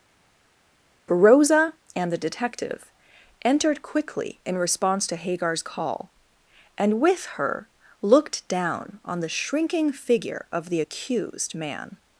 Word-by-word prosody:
Rosa 300 - +8 0.2
and 175 -1 -2
the 170 - -1
detective 245 - -6 0.5
entered 295 +5 +2
quickly 400 +8 -5
in 185 - -3
response 190 +2 +1
to 170 - -4
Hagar's 170 -1 -3
call, - - -6 0.7
and 210 +2 +2
with 360 +3 +3
her - - -3 0.3
looked 265 +9 +4
down 180 +2 -4
on 175 0 -6
the 165 -1 -4
shrinking 315 - 0
figure 245 -6 -2
of 170 +1 -5
the 170 -3 0
accused 220 - -4
man. 160 +4 -8
210 Hz, 120 wpm, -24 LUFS, -, 0.7 s, Rosa